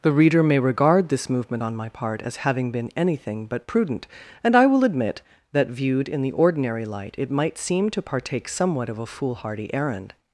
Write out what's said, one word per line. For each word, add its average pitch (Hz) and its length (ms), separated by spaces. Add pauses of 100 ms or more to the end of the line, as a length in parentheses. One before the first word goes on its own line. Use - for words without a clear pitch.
The 156 80
reader 156 300
may 147 160
regard 147 520
this 135 200
movement 123 340
on 113 140
my 113 140
part 110 320
as - 260
having 127 240
been 117 240
anything 135 520
but 120 200
prudent, 175 400 (360)
and 233 120
I 254 100
will 269 200
admit 127 360 (300)
that 143 160
viewed 135 400
in 147 140
the 131 100
ordinary 131 540
light 101 320
it 135 120
might 147 280
seem 190 320
to 214 120
partake - 460
somewhat 151 400
of 110 120
a 117 60
foolhardy 107 680
errand. 120 400 (200)